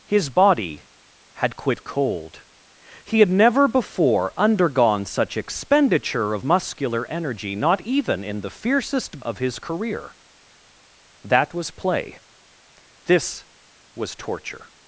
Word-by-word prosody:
His 205 -8 +1
body 130 - +3 0.5
had - - -2
quit - - -3
cold. 85 - -4 0.6
He 220 - 0
had 210 -3 +8
never 235 +9 +6
before 170 - +1
undergone 140 - +3
such - - -2
expenditure 230 - +1
of 105 +3 -5
muscular 135 -7 -1
energy, 125 - -5
not 165 - +2
even 245 - -1
in 105 0 -6
the 100 0 -8
fiercest 265 - -2
of 115 -2 -7
his 125 -3 -3
career. 210 - -7 1.1
That - - +3
was 170 -2 -5
play; 185 +1 -4 0.8
this - - +1 0.5
was - - -6
torture. - - -9
165 Hz, 115 wpm, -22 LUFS, -, 1.1 s, had